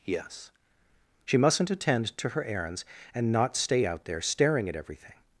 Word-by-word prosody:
Yes, - - -7 0.7
she 135 - +3
mustn't 155 +7 +4
attend 125 - 0
to - - -3
her - - -3
errands 90 -3 -6 0.3
and 120 -2 0
not 115 +3 +2
stay 125 0 +2
out 85 -1 -6
there 80 - -6
staring 145 - +2
at 85 - -6
everything. 75 - -13
115 Hz, 165 wpm, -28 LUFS, 90-140 Hz, 0.7 s, mustn't